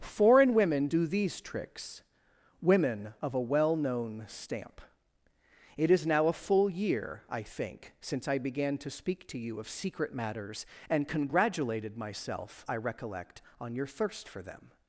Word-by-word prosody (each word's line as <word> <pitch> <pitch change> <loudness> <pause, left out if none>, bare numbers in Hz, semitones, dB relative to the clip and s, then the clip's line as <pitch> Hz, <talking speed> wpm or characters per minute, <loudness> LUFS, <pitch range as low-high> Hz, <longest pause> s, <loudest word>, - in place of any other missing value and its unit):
Foreign 250 +4 +8
women 160 -11 +4
do 165 +3 +2
these 195 +2 -1
tricks... - - -9 0.6
women 120 - +3
of 145 -3 -4
a 130 - +1
well 150 +6 +3
known 120 -7 -3
stamp. - - -9 1.0
It 160 +3 +3
is 175 -4 +6
now 155 0 +4
a 165 - +3
full 195 +2 +3
year, 195 +3 -3
I - - -4
think, - - -9
since 140 -3 -5
I 140 0 +2
began 140 +2 -2
to 140 0 -8
speak 180 +6 -6
to 130 - -8
you 115 -2 -7
of 110 - -10
secret 175 -5 -4
matters 110 -3 -6 0.2
and 150 -2 +1
congratulated 145 - 0
myself, 105 -3 -8
I - - -2
recollect, - - -7 0.2
on 120 0 -8
your 140 +1 -3
thirst 215 +8 -4
for - - -12
them.' - - -16
145 Hz, 155 wpm, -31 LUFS, 120-180 Hz, 1.0 s, Foreign